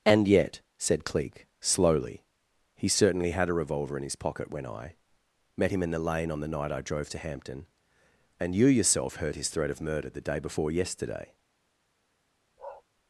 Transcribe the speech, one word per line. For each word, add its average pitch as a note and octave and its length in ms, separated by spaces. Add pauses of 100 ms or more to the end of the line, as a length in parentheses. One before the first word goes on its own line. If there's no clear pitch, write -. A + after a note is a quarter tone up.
"And G#2+ 220
yet," F#2 340 (180)
said - 260
Cleek, - 420 (120)
slowly, D#2 640 (520)
"he - 120
certainly F2+ 440
had F2 180
a F2 40
revolver D2 440
in C2+ 60
his C#2 120
pocket - 340
when C#2+ 160
I A1+ 300 (600)
met G2 140
him F#2 140
in E2+ 80
the E2 80
lane E2 320
on D2+ 80
the D2+ 80
night D2+ 240
I C2+ 100
drove D2 280
to - 100
Hampton, C2+ 480 (720)
and F2 160
you G#2+ 100
yourself G2+ 520
heard D2+ 180
his D2 140
threat D2+ 200
of C#2 120
murder D#2 280
the C#2+ 120
day D2 180
before D2+ 320
yesterday." C2 640 (1700)